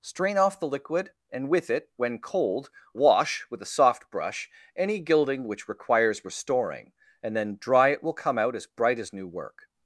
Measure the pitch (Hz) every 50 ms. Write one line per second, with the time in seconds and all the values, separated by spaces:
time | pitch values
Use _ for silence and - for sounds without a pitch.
0 | - - - - 185 196 208 196 190 196 190 - 170 143 139 139 - - 156 175
1 | 190 - _ _ _ _ - 127 135 139 170 175 - - 113 151 - _ _ -
2 | 123 120 120 113 - - - 190 147 101 92 127 135 - _ - _ _ _ 113
3 | 143 143 104 98 156 - - - - _ 120 101 - - - - 139 123 120 -
4 | - _ - 92 78 95 - - - _ _ - - _ _ - 185 196 214 196
5 | 160 151 160 156 147 135 135 131 127 110 104 - - - 104 _ - - 120 113
6 | 113 110 104 - - 92 - - - - 135 123 113 87 71 60 - _ _ _
7 | _ _ _ _ - 110 107 110 107 104 101 101 - 120 131 127 131 139 143 -
8 | - 165 151 - - 147 131 110 107 123 120 101 - _ _ - 117 120 127 117
9 | 104 - - 98 95 90 82 87 69 - _ - - _ _ _ _